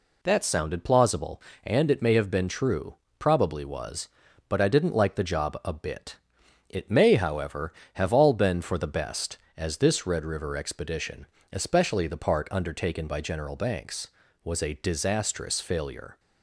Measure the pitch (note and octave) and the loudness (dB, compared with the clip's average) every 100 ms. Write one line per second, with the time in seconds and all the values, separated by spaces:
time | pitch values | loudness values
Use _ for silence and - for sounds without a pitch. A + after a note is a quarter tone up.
0 | _ _ F3+ G3 - F2+ D#2 F2 - B2+ | _ _ 0 0 0 -2 -2 -4 4 6
1 | A#2+ - D#2 - - - - A2+ D#3 C3 | 6 2 -6 -12 -18 -14 -2 0 2 2
2 | A#2 A2+ G2 F#2+ F#2 - C3 D#2+ - - | 4 4 4 0 0 -2 -2 -2 -4 -16
3 | _ _ D3+ D3+ F#2 D2+ C#2+ C2+ A1+ - | _ _ 2 4 2 0 -8 -8 -8 -10
4 | - _ _ _ _ G2 G2+ C3+ E3 A2 | -12 _ _ _ _ 2 4 4 4 2
5 | G2+ - F2 E2+ D2+ - - D2+ D#2+ - | 2 2 -2 0 -2 -4 -8 -6 -8 -10
6 | - - _ _ _ _ _ F#2+ - A2+ | -12 -20 _ _ _ _ _ -10 2 6
7 | A3+ D#3+ F2 D2+ C#2+ D2 D#2+ - - - | 6 6 2 -2 -6 -6 -8 -10 -16 -2
8 | F#2 A#2+ D3+ A2 G2+ F2 - F2+ D#2+ D#2+ | 2 6 6 6 2 2 -2 -4 -2 -4
9 | C#2 - - - _ - D#2+ D#2+ C#3 - | -6 -8 -10 -12 _ -8 -6 2 2 2
10 | F#2 E2+ D#2 D#2 D2 C#2+ C#2+ - D#2 D#2+ | -2 -2 -2 -6 -6 -6 -8 -10 -6 -6
11 | - - - _ _ - - F3 F3+ G#2 | -8 -12 -20 _ _ -8 0 2 2 0
12 | F2 D#2+ - D#2 - F#2+ E2+ D2+ F2+ E2 | -2 -2 0 0 0 -4 -4 -4 -4 -4
13 | D#2 D2+ D2+ D#2+ D2 C#2 A#2 E2+ - - | -6 -6 -6 -6 -8 -4 -4 -4 -8 -12
14 | - _ _ _ E2+ E2+ D2+ D#2 F2+ E2 | -12 _ _ _ -6 -4 -4 -4 -4 -2
15 | F#2+ G#2+ G#2+ - - - - E2+ C#2+ A#1+ | 0 -2 -2 -6 -6 -8 -4 -4 -4 -10
16 | - - _ _ | -16 -20 _ _